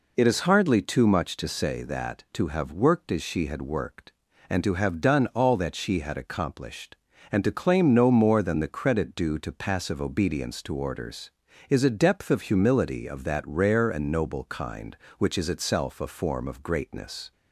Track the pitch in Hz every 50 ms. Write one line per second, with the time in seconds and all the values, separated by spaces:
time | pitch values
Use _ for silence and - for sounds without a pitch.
0 | _ _ _ - 120 117 107 - - 175 190 208 208 156 123 104 92 - - 131
1 | 120 107 98 87 80 - - - - 76 - - - 76 64 60 60 65 69 65
2 | 62 60 57 - - _ - - 98 78 76 78 73 67 73 87 113 151 175 -
3 | _ - 92 80 - - - 95 80 69 73 67 69 67 76 76 62 - _ -
4 | _ - _ _ _ _ _ _ _ _ 92 90 82 104 90 90 104 98 85 80
5 | - 131 143 143 127 - _ 117 127 127 123 95 90 76 - - - - 98 82
6 | 71 73 71 67 65 - - - 85 69 - - - - - - - _ - _
7 | _ _ _ _ - - - 107 95 110 98 - - 185 180 190 180 147 117 120
8 | 120 127 127 113 110 110 110 110 92 92 82 78 78 - - - - 139 123 107
9 | 82 - - - 87 78 76 78 - 87 76 _ - 101 95 90 - - 82 71
10 | 71 69 67 110 101 90 78 69 64 60 - - - - 78 69 69 67 64 -
11 | 60 58 - - - - _ _ _ _ _ - - _ 139 127 131 139 113 98
12 | 160 175 196 _ - - 147 - - - 110 95 98 120 135 123 87 - 65 58
13 | 58 71 71 69 65 - 73 73 65 69 73 82 95 101 107 117 117 113 92 76
14 | 73 73 78 80 80 73 - 67 65 _ - - 71 58 55 53 55 53 - _
15 | - - - _ 107 92 - 98 80 80 82 - - - 110 85 69 67 - -
16 | 73 69 - - 98 80 69 64 62 67 64 65 - - 85 78 65 _ - 52
17 | 50 - - - - - _ _ _ _